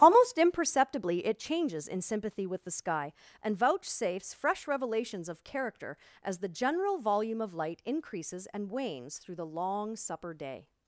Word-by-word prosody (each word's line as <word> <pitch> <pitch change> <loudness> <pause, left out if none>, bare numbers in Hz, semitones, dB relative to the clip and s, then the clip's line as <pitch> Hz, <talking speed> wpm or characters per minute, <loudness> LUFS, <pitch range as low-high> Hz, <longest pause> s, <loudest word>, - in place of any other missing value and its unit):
Almost 475 +8 +12
imperceptibly 275 - +4
it 220 - +2
changes 295 - -1
in 185 - -4
sympathy 210 0 -3
with 185 0 -5
the 180 - -9
sky, 155 -3 -2 0.3
and 215 0 +1
vouchsafes 230 - +1
fresh 350 +6 +1
revelations 225 - -1
of 170 -2 -10
character 245 - -5 0.3
as 195 -2 -4
the 200 - -3
general 335 - +1
volume 220 0 +1
of 220 -5 -4
light 165 0 -4
increases 195 - -5
and 205 -1 -5
wanes 150 - -5
through 180 - -12
the 170 -1 -6
long 195 +7 -3
supper 170 -3 -6
day. 140 -5 -10
205 Hz, 160 wpm, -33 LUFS, 175-265 Hz, 0.3 s, Almost